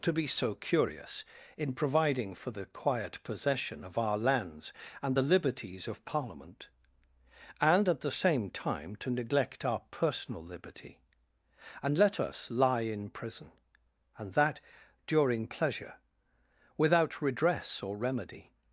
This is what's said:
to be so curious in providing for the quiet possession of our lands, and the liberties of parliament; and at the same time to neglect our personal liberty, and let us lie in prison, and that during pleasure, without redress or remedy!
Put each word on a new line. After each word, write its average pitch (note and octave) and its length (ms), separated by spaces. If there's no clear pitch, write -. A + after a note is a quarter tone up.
to E3 120
be D3+ 140
so A2+ 280
curious D#2+ 680
in C#3+ 160
providing C3 640
for - 160
the G2+ 140
quiet A#2 580
possession A2 600
of F#2 140
our G#2+ 200
lands, G#2+ 560
and C3+ 140
the C3+ 80
liberties C3+ 680
of - 180
parliament; F#2 640
and F3+ 280
at D#3+ 140
the C#3+ 100
same C3+ 380
time F#2 460
to - 160
neglect B2 540
our A#2 160
personal C3 520
liberty, - 580
and D3 140
let G3+ 220
us - 300
lie B2+ 320
in G#2 280
prison, - 420
and G2+ 180
that D3 260
during B2+ 420
pleasure, - 480
without D#3+ 440
redress C#3+ 600
or G2+ 140
remedy! G#2 560